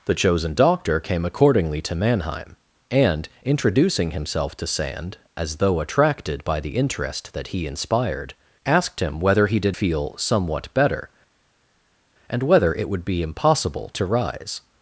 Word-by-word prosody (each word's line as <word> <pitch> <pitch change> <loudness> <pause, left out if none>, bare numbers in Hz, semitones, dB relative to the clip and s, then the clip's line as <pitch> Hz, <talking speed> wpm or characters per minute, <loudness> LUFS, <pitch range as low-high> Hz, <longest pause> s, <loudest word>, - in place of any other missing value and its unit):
The - - +1
chosen 85 -4 +2
doctor 170 - +3
came 85 +2 -3
accordingly 85 - +3
to 90 - -4
Mannheim, 85 -6 -2 0.3
and 115 - +2
introducing 140 - +2
himself 75 - -4
to - - -7
Sand 90 +7 -4 0.2
as 80 -2 -4
though 95 -3 +2
attracted 135 - +1
by 75 -1 -1
the 75 +8 -8
interest 135 +1 -3
that - - -8
he 90 -5 -4
inspired, 70 0 -2 0.3
asked - - +2
him 75 +1 -3
whether 100 +3 +4
he 110 +1 +1
did 100 -2 -1
feel 80 -6 -2
somewhat 85 -9 -1
better, - - +1 1.2
and 120 +2 -2
whether 85 -10 +5
it - - -4
would 95 -4 -4
be 90 -3 -2
impossible 140 - 0
to - - -1
rise. - - -3
90 Hz, 150 wpm, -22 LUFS, 80-115 Hz, 1.2 s, whether